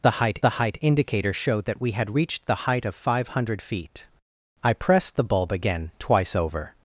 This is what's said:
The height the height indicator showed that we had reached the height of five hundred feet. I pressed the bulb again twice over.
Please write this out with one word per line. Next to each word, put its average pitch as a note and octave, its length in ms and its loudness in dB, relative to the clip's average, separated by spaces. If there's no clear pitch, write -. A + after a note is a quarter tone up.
The B2 100 6
height A2+ 280 -2
the B2 100 4
height A2+ 300 -2
indicator C3+ 520 2
showed G#2+ 320 -2
that - 160 -4
we B2 100 0
had G#2 240 -4
reached - 300 -2
the - 220 -2
height B2+ 180 0
of G2 100 -4
five B2 340 -2
hundred A2+ 320 -2
feet. - 460 -10
I A#2 100 4
pressed - 440 2
the C3 80 2
bulb F#2 260 0
again F2 480 -2
twice G2 340 2
over. D#2+ 420 -2